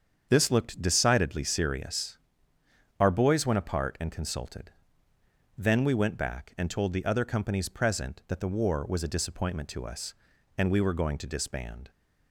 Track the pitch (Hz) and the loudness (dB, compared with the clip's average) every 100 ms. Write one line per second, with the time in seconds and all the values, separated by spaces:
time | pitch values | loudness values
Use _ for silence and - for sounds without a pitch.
0 | _ _ _ 135 - 120 - - 87 - | _ _ _ 4 6 4 2 -2 2 4
1 | 123 120 78 76 69 - 78 67 - - | 6 4 4 -2 -4 0 0 -2 -6 -8
2 | - - _ _ _ _ _ _ _ _ | -8 -14 _ _ _ _ _ _ _ _
3 | 98 92 131 156 131 107 - 76 67 - | 2 4 4 4 2 0 0 -2 -2 -4
4 | 80 - 76 - 62 - - _ _ _ | -6 -4 -6 -6 -8 -12 -16 _ _ _
5 | _ _ _ _ _ - 104 113 143 120 | _ _ _ _ _ -2 2 4 4 2
6 | 104 - 67 64 - - 87 - 101 92 | 0 0 -6 -6 -12 -6 -4 -2 -2 -2
7 | 98 107 120 113 104 98 87 - 117 95 | 0 -2 0 -2 -2 -2 -4 0 0 0
8 | 65 73 _ 90 95 101 110 76 - 87 | -6 -10 _ -6 -4 0 0 0 -2 -4
9 | 80 82 - - 90 90 73 69 58 - | -2 -4 -6 -4 -4 -4 -8 -8 -10 -10
10 | - - _ _ _ - 95 101 95 85 | -12 -14 _ _ _ -2 2 4 2 0
11 | 80 73 71 73 - 65 60 58 65 _ | -2 -2 -6 -6 -6 -6 -10 -12 -16 _
12 | _ _ _ | _ _ _